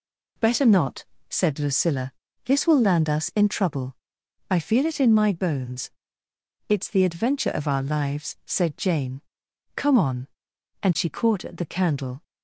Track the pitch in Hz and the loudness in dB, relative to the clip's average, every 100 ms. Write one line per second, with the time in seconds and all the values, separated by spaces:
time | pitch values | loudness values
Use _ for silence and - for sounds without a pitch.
0 | _ _ _ _ 226 240 254 196 135 - | _ _ _ _ 0 2 4 4 2 -4
1 | - - _ - 170 143 147 - 170 135 | -20 -20 _ -2 -2 0 -2 0 -2 -2
2 | 131 _ _ _ - 277 - 294 214 170 | -6 _ _ _ -2 0 2 2 4 2
3 | 151 151 - - 202 - 180 139 127 - | 2 -2 -2 0 0 2 -2 -2 -8 -10
4 | _ _ _ _ _ 175 - 233 311 - | _ _ _ _ _ -2 2 0 0 2
5 | 254 220 214 175 180 143 123 123 - _ | 2 4 2 0 -2 -2 -4 -10 -12 _
6 | _ _ _ _ _ _ _ 208 - 190 | _ _ _ _ _ _ _ -2 0 0
7 | 185 170 233 277 - - 147 139 135 151 | 0 0 -2 0 -2 -2 -2 -2 -2 -2
8 | 143 143 - - - - 170 - 190 160 | -2 -4 -8 -16 -10 -2 -2 -2 -2 0
9 | 127 131 _ _ _ _ _ - 294 254 | -2 -8 _ _ _ _ _ -4 2 2
10 | 139 127 131 _ _ _ _ _ 190 - | 2 -2 -8 _ _ _ _ _ -2 0
11 | 170 - 233 208 - 170 165 180 180 139 | -4 0 0 0 -6 -8 -6 0 0 0
12 | 131 131 _ _ | -4 -8 _ _